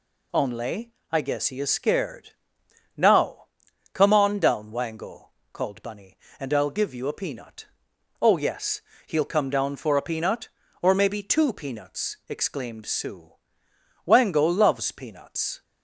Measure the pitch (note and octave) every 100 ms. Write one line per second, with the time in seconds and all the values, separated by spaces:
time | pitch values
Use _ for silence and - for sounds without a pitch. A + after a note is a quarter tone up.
0 | _ _ _ E3 C3+ A#2+ B2 F#3 A#3+ _
1 | _ D#3+ C#3 A#2 - C3 C#3 - A3+ D#3+
2 | G2+ F2 - _ _ _ _ _ _ -
3 | F#3 G3+ F#2+ - - _ _ _ _ -
4 | G3+ G#3 G3+ G#3 D#3 A2+ G#2+ A2+ A#2+ A2
5 | G#2 D#2 - _ _ - A#2+ G2+ A#2+ G#2
6 | F#2+ _ - - C3+ C#3+ D3 C3+ G3 B2
7 | C3 D3+ F#3 A2+ - - - _ _ _
8 | _ _ A#3 E3+ C#3 G2 - - _ -
9 | _ D#3 D3 D#3+ C3+ C3+ C#3 C#3+ D#3 C#3+
10 | C#3 D#3+ E3+ A#3 - _ _ _ F3+ F#3+
11 | G3+ G#3 G3 - D4+ - C#3+ A2 F#2 -
12 | - - _ D3 - C#3+ B2 A2+ G#2 -
13 | C3+ F#2 E2 _ _ _ _ _ _ _
14 | - A#3 A3 D3+ D#3+ F#3 G#3 C3+ - -
15 | B2+ F2+ D2 - - - _ _